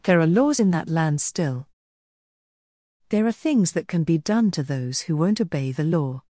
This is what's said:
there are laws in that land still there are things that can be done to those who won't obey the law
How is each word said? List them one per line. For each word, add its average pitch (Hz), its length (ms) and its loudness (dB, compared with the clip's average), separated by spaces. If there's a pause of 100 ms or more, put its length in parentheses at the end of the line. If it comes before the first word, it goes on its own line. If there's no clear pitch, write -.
there 180 160 4
are 165 80 4
laws 254 320 2
in 202 140 4
that 160 160 -2
land 160 320 0
still 139 480 -6 (1400)
there 214 160 2
are 233 60 0
things 233 420 0
that 160 140 -4
can 170 160 0
be 165 140 2
done 214 340 0
to 147 120 -4
those 131 380 -4
who 156 160 -4
won't 190 240 2
obey 135 300 -2
the 151 120 -4
law 147 380 -2 (160)